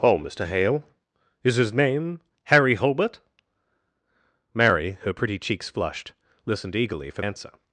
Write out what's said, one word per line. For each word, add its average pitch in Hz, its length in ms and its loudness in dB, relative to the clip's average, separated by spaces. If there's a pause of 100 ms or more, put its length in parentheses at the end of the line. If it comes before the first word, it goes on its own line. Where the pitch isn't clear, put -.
"Oh, 113 140 6
Mister 76 300 -6
Hale, 95 360 0 (600)
is 120 140 2
his 113 160 0
name 143 480 -2 (240)
Harry 135 300 6
Hulbert?" 143 440 -2 (1300)
Mary, 98 480 2
her 95 120 -2
pretty 104 260 -4
cheeks - 320 -6
flushed, - 420 -6 (340)
listened 101 280 -4
eagerly 90 360 -4
for - 120 -8
answer. 101 280 -8 (220)